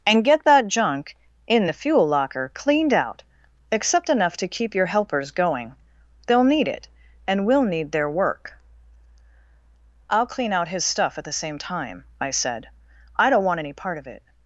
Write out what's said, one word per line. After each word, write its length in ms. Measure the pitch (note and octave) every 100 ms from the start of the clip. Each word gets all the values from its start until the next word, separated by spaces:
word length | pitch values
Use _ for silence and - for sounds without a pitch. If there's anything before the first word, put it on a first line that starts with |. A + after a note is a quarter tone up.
And 200 | - A3
get 220 | A3+ D#4
that 200 | D4+ C#4+
junk 500 | G#3 A3+ G3 C#3 - - _ _
in 220 | - A#3 F3+
the 80 |
fuel 340 | - C#4+ D4+ D#3
locker 460 | D3 C3+ C3 C3
cleaned 400 | - C#4 D4 D#4
out 300 | G#3 A#2+ - _ _ _ _ _
except 380 | A3 - F4 E4+
enough 260 | C4 F3 -
to 100 | F#3
keep 280 | - A3+
your 100 | F#3+
helpers 460 | F3+ G#3 G#3 C#3+ C#3
going. 440 | - F3+ C3+ A#2 - _ _ _ _ -
They'll 160 | A#3+
need 260 | B3+ D4+ F#3
it, 180 | - - _ - - -
and 200 | G3 G3+
we'll 160 | C#4
need 300 | A#3 E3 D3+
their 180 | D#3 D3
work." 480 | D#3 F3 - - - _ - - - _ _ _ _ _ _ _ _ _ _ -
"I'll 160 | G#3 A#3+
clean 260 | - A#3
out 160 | F#3 E3+
his 160 | F3+
stuff 320 | - - D#3+ -
at 80 |
the 80 | D3+
same 240 | - D#3+ D3+
time," 480 | - F3+ B2 F2 - -
I 80 | C3+
said. 400 | B2+ C3 A#2 - _ _ - - -
"I 140 | A#3
don't 140 | A#3+
want 140 | F#3+ E3+
any 140 | D3
part 240 | C#3 F#3+ D#3
of 100 | C3+
it." 140 | G#2+ _ _